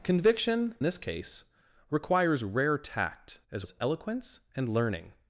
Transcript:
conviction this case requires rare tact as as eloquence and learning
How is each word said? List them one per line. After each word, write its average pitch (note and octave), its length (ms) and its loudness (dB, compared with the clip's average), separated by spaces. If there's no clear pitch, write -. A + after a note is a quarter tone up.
conviction A3+ 800 4
this E3+ 140 0
case - 480 -8
requires D#3 540 2
rare C3+ 340 0
tact - 640 -6
as G2 160 -8
as G2 180 -12
eloquence D#3+ 640 -6
and C3 120 -2
learning G#2+ 460 0